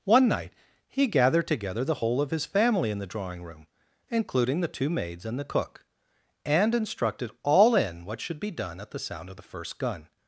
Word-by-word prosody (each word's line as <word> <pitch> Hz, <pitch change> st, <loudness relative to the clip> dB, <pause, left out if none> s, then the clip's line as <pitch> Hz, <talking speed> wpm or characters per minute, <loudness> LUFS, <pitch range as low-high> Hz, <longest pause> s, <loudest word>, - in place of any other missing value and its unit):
One 245 Hz, +5 st, +7 dB
night -, -, -1 dB, 0.3 s
he 275 Hz, 0 st, +2 dB
gathered 155 Hz, -, +4 dB
together 115 Hz, -, -2 dB
the 160 Hz, +1 st, -1 dB
whole 120 Hz, +4 st, +1 dB
of 145 Hz, -, -1 dB
his 160 Hz, -1 st, -1 dB
family 200 Hz, -, +2 dB
in 105 Hz, -, -4 dB
the 100 Hz, -, -6 dB
drawing 90 Hz, -2 st, -7 dB
room, 80 Hz, -2 st, -14 dB, 0.4 s
including 145 Hz, -, +1 dB
the 170 Hz, -, 0 dB
two 135 Hz, +2 st, -2 dB
maids 85 Hz, -, -4 dB
and 115 Hz, +4 st, -4 dB
the 145 Hz, -, -4 dB
cook, -, -, -3 dB, 0.6 s
and 190 Hz, +10 st, +3 dB
instructed 125 Hz, -, -2 dB
all 205 Hz, +11 st, +7 dB
in 85 Hz, -, +1 dB
what 110 Hz, +3 st, -7 dB
should 165 Hz, -4 st, -6 dB
be 210 Hz, -, -3 dB
done 90 Hz, -, -7 dB
at 105 Hz, -, -12 dB
the -, -, -6 dB
sound 90 Hz, -2 st, -7 dB
of 95 Hz, -, -13 dB
the -, -, -16 dB
first -, -, -10 dB
gun. -, -, -4 dB
130 Hz, 210 wpm, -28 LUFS, -, 0.6 s, One